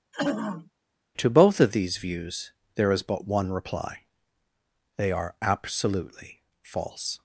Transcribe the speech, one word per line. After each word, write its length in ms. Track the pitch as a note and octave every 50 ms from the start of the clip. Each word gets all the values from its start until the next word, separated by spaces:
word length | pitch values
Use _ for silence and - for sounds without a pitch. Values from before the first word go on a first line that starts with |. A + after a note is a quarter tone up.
| _ _ - - C#4+ C#4+ A#3 G#3+ A3 G#3+ F#3 E3 E3 - _ _ _ _ _ _ _ _ _ -
To 120 | - A#2+
both 320 | A#2 D3+ F#3 G3+ G3+ -
of 100 | D3 G2+
these 240 | G#2+ A2 F#2 F2+ F2
views 560 | - - F2+ F2 F2 E2+ F2 - - - - _ _ _ _ _
there 180 | - G#2+ G2
is 100 | G2 F#2
but 240 | - - G2+ - -
one 240 | G2 G2+ G2+ F#2+ F#2
reply: 500 | F#2 F#2 - - - E2+ - - - - _ _ _ _ _ _ _ _ _ _ _ _ _ _ _ _ _ _ _ -
they 120 | G2+ G2
are 220 | F2+ E2+ F2 F2 - _
absolutely 1000 | - G2+ G2 - - - - - - G#2+ G2 F#2 D#2 - - - - - - _ _ _ _ _
false. 540 | _ - - F2 - - - - - - - -